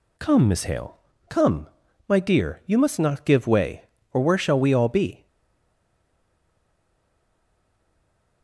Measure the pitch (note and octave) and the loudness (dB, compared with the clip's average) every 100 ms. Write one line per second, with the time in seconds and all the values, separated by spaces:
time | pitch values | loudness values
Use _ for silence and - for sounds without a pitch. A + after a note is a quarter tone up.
0 | _ _ - C#4+ A2+ F2+ - B1+ - _ | _ _ 0 4 4 2 -4 -8 -8 _
1 | _ _ _ E4 D#4 D#2 D2 _ _ _ | _ _ _ 0 0 0 -8 _ _ _
2 | - G3 F#3+ E3 D#2+ D2+ - A3 C#4+ - | -2 -2 2 0 0 -8 -4 0 0 0
3 | D#3 C#3 - C#3 A#2 A2 D2 - _ _ | -2 -2 0 0 2 0 0 -8 _ _
4 | _ B2+ C#3+ F#3 - C#3 C#3 C3 A#2 F#3+ | _ -4 0 -2 0 0 2 0 0 -2
5 | D3 - _ _ _ _ _ _ _ _ | -4 -8 _ _ _ _ _ _ _ _
6 | _ _ _ _ _ _ _ _ _ _ | _ _ _ _ _ _ _ _ _ _
7 | _ _ _ _ _ _ _ _ _ _ | _ _ _ _ _ _ _ _ _ _
8 | _ _ _ _ | _ _ _ _